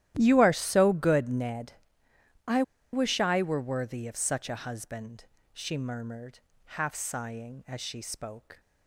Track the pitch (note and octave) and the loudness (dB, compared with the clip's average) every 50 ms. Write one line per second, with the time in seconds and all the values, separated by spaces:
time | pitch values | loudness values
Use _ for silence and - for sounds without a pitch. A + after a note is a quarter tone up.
0 | _ _ _ - A3+ A#3+ C4+ C4 A#3 F#3 E3 - - - - G3 F#3+ G3+ G3 D#3+ | _ _ _ 4 6 8 8 8 8 8 6 2 -4 2 6 6 6 6 4 2
1 | C#3+ E3+ D#3 D3 B2+ A#2+ B2 B2 B2 A#2+ A#2 A#2 A#2+ - - _ _ _ _ _ | 2 4 4 4 2 0 -2 -2 -2 -4 -6 -8 -10 -12 -16 _ _ _ _ _
2 | _ _ _ _ _ _ _ _ _ - A#3 C4 C4+ _ _ _ _ _ - C4 | _ _ _ _ _ _ _ _ _ 0 2 2 0 _ _ _ _ _ -2 0
3 | C4 A3+ - - G#3+ F3+ F3+ F#3 F#3+ D#3+ D#3 C#3+ B2+ B2 C3+ B2+ B2+ A2+ C3 A#2+ | 0 0 2 0 2 2 2 2 2 0 -2 -2 -2 -2 -2 -2 -2 -4 -6 -8
4 | A#2 A#2 A2 - - - C#3+ B2+ - - A#2+ A2 - B2+ A#2+ A2 - _ A#2+ A2+ | -8 -8 -6 -4 -2 -2 -2 -2 -4 -6 -8 -8 -8 -8 -8 -10 -10 _ -12 -12
5 | A2 A2 A#2 A2+ - _ _ _ _ _ _ - - - E3 C#3 C3 B2 A#2+ A#2 | -12 -14 -16 -18 -20 _ _ _ _ _ _ -12 -8 -6 -4 -4 -4 -4 -6 -6
6 | A#2 A#2 A#2 A#2 A#2+ B2+ - - _ _ _ _ _ - - - D#3 D3+ - - | -8 -10 -10 -12 -14 -16 -18 -20 _ _ _ _ _ -14 -6 -4 -4 -4 -4 -6
7 | - - - B2 A#2 A#2 A2+ A2+ A#2 A#2+ B2+ C3+ - - B2+ A#2+ - - - A#2+ | -8 -6 -6 -6 -6 -6 -8 -10 -12 -12 -14 -16 -12 -12 -10 -10 -8 -10 -10 -10
8 | A2+ - - _ - A2 G#2+ A#2 _ _ - _ _ _ _ _ _ | -10 -12 -10 _ -10 -12 -12 -14 _ _ -20 _ _ _ _ _ _